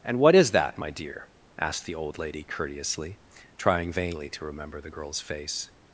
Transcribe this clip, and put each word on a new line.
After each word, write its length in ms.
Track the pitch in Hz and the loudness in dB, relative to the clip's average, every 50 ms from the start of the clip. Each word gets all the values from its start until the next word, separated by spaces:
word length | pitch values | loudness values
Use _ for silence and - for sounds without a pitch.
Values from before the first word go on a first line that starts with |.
| - | -4
"And 160 | 117 120 123 | -2 0 6
what 160 | 139 156 175 | 8 10 10
is 160 | 190 170 113 | 10 8 8
that, 260 | 95 92 76 62 - | 6 4 4 2 -2
my 120 | - 80 78 | -6 -8 -8
dear?" 400 | 71 - 80 71 - - - - _ _ _ _ _ | -8 -8 -10 -10 -10 -12 -14 -18 _ _ _ _ _
asked 280 | - 78 78 76 - - | -4 -4 -2 -2 -6 -8
the 100 | - 85 | -8 -8
old 220 | 80 78 76 73 | -6 -6 -8 -6
lady 260 | - 80 76 73 78 76 | -6 -8 -6 -6 -10 -10
courteously, 760 | - - - 82 71 71 71 71 - - - 78 85 101 - - - - - - - - | -10 -6 -6 -6 -6 -6 -8 -6 -6 -4 -4 -6 -10 -10 -14 -18 -20 -20 -20 -20 -20 -14
trying 340 | - - 104 90 85 85 87 | 2 4 4 4 4 0 0
vainly 380 | 85 92 87 87 85 78 73 71 | -2 0 0 0 -4 -6 -8 -10
to 140 | - - 78 | -10 -10 -10
remember 360 | 76 73 76 73 76 76 76 | -10 -8 -10 -12 -12 -12 -12
the 80 | 73 | -14
girl's 320 | 80 - 80 76 71 71 - | -12 -12 -10 -10 -8 -8 -10
face. 520 | - - 78 73 73 71 - - - - - - _ _ | -8 -8 -8 -8 -6 -8 -8 -8 -8 -10 -16 -20 _ _